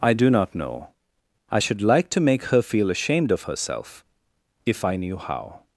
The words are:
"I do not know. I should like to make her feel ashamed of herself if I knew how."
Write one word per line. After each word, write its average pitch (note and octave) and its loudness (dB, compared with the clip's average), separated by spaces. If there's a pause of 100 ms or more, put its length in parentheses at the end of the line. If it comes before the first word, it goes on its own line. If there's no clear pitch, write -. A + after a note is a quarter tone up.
"I A#2 4
do B2 4
not G#2+ 2
know. B1+ -8 (600)
I G#2 2
should G#2 -2
like B2+ 4
to G3 0
make C3+ 2
her B2 2
feel G#2 0
ashamed C#3+ -2
of F2 0
herself - -10 (640)
if A2+ -2
I F#2 -2
knew F2+ -6
how." - -10 (140)